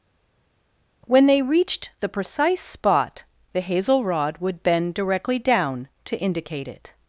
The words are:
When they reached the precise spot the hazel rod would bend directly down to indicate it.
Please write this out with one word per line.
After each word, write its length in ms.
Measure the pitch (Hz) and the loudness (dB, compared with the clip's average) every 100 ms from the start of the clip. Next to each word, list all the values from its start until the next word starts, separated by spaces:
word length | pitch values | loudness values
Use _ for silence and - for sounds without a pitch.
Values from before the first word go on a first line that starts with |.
| _ _ _ _ _ _ _ _ _ _ - | _ _ _ _ _ _ _ _ _ _ 2
When 200 | 262 277 | 6 6
they 160 | 277 | 4
reached 480 | 262 320 359 - - _ | 2 0 0 -4 -8 _
the 80 | 196 | -6
precise 540 | 202 190 - 311 370 | -4 -6 -2 0 0
spot 640 | - - 208 156 127 - _ _ _ | -6 -2 2 2 0 -10 _ _ _
the 80 | 180 | -6
hazel 440 | 185 180 196 269 | -2 -2 2 0
rod 340 | 208 165 147 156 | 2 -2 -2 -4
would 240 | 185 175 | -6 -2
bend 320 | 180 170 175 | 0 2 0
directly 440 | 170 190 185 - 254 | -4 -2 -2 -2 -2
down 500 | 254 220 147 127 131 _ - | 2 2 0 -4 -10 _ -10
to 120 | 226 | -4
indicate 480 | 190 165 - 147 135 | -2 -4 -6 -10 -10
it. 280 | - - _ | -14 -20 _